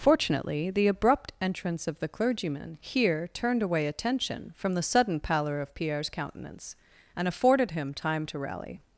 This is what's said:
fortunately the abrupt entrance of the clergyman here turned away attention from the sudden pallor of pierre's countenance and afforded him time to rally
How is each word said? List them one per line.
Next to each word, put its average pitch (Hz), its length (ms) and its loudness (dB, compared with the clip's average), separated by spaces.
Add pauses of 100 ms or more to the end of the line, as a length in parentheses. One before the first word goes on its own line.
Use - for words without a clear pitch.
fortunately 165 680 2
the 202 160 4
abrupt 214 520 2
entrance 185 480 -4
of 156 120 -6
the 156 80 -2
clergyman 165 720 -4
here 175 540 0
turned 240 280 0
away 170 240 2
attention - 720 -4
from 190 180 -2
the 175 100 0
sudden 214 360 4
pallor 147 420 0
of 139 140 -8
pierre's 151 340 -4
countenance - 680 -10 (400)
and 180 100 0
afforded 254 440 4
him 147 220 -4
time 156 340 -2
to 147 120 -8
rally 139 400 -8 (180)